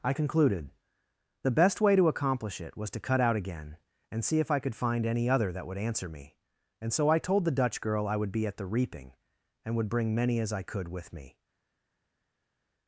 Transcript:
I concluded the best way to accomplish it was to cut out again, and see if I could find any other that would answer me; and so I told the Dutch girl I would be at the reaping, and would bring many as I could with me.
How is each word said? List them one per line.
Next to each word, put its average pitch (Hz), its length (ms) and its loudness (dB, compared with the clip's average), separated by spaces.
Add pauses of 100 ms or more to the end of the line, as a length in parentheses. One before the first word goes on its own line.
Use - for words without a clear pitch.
I 131 100 0
concluded 135 580 2 (720)
the 135 80 2
best 170 300 4
way 202 140 6
to 185 120 6
accomplish 131 540 -2
it 82 160 -10
was 104 140 -4
to 110 80 -6
cut 131 220 2
out 117 140 4
again, 82 420 -6 (340)
and 113 120 -4
see 156 160 2
if 156 120 0
I 143 80 2
could 135 160 -4
find 117 300 0
any 120 240 0
other 117 220 2
that 85 160 -8
would 92 100 -6
answer 107 300 -4
me; 76 300 -12 (440)
and 113 120 -4
so 151 160 2
I 160 100 4
told 190 260 0
the 160 60 2
Dutch 123 300 0
girl 107 260 0
I 107 100 0
would 104 140 -2
be 107 140 0
at 104 120 -6
the 101 80 -4
reaping, 92 500 -4 (500)
and 113 100 -2
would 113 140 0
bring 113 240 0
many 120 260 2
as 107 140 -2
I 98 100 -4
could 92 240 -6
with 85 240 -8
me. 71 280 -14 (1500)